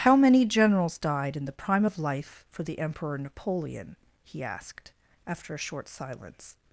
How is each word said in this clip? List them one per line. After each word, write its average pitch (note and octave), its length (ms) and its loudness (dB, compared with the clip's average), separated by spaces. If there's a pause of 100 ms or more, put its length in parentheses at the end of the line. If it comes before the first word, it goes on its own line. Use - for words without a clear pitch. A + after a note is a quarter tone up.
"How C4 120 8
many C4 300 8
generals G#3 520 2
died C#3+ 400 -2
in C#3 80 -6
the C3+ 60 -8
prime G3 340 0
of G#3+ 160 -2
life D3 480 -6
for - 160 -12
the D#3 160 -8
Emperor D#3 400 -6
Napoleon?" C#3 800 -8 (260)
he D3 220 -12
asked, - 480 -14 (340)
after E3+ 260 -10
a D3 120 -10
short - 240 -10
silence. - 680 -16 (180)